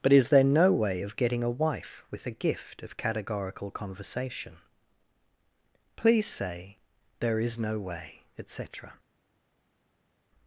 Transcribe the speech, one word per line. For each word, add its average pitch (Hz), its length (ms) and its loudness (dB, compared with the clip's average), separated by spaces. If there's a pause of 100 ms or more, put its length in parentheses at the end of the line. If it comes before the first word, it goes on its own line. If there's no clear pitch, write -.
"But 139 120 6
is 135 160 8
there 135 140 8
no 160 300 6
way 98 300 0
of 101 120 -8
getting 120 280 -2
a 120 60 -2
wife 127 600 -4
with - 160 -12
a 117 120 -8
gift - 440 -4
of - 160 -14
categorical 104 720 -4
conversation?" 98 880 -8 (1400)
"Please 226 300 4
say, 92 520 -6 (420)
'There 113 200 0
is 117 200 -2
no 110 200 -2
way, 87 440 -10 (140)
et - 120 -12
cetera. - 440 -10 (1500)